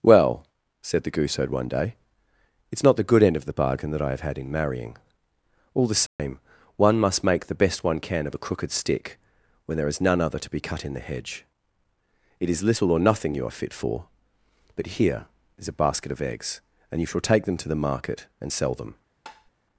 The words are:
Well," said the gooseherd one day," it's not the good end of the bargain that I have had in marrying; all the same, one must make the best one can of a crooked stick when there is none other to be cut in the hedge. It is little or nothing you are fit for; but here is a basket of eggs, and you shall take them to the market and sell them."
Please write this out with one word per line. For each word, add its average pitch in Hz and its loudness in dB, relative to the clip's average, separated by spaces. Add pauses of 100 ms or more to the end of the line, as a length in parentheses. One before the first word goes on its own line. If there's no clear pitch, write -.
Well," 73 8 (340)
said - -2
the 76 -6
gooseherd 73 0
one 64 -4
day," 73 -2 (760)
it's - -6
not 131 8
the 107 0
good 113 6
end 90 6
of 73 -6
the 73 -6
bargain 67 -2
that 76 -4
I 71 0
have 65 -4
had 71 -6
in 67 -10
marrying; 64 -4 (800)
all 131 4
the 107 -2
same, 69 -4 (360)
one 107 6
must 101 0
make 90 2
the - -4
best 92 0
one 80 0
can 80 -4
of 69 -8
a - -10
crooked - -6
stick - -4 (480)
when 78 -4
there 76 -2
is 73 -4
none 90 4
other 78 -2
to - -12
be 78 -4
cut - -8
in 69 -8
the 62 -10
hedge. - -10 (960)
It 87 -2
is 85 -2
little 107 2
or 82 4
nothing 90 2
you 65 -4
are - -10
fit - -8
for; - -6 (680)
but 85 -8
here 69 0 (300)
is 78 -14
a 78 -8
basket 71 0
of - -8
eggs, - -8 (320)
and 80 -2
you 82 0
shall - -4
take 107 4
them 90 -2
to 76 -10
the 78 0
market 71 -4 (120)
and 71 -8
sell 65 -2
them." 55 -12 (840)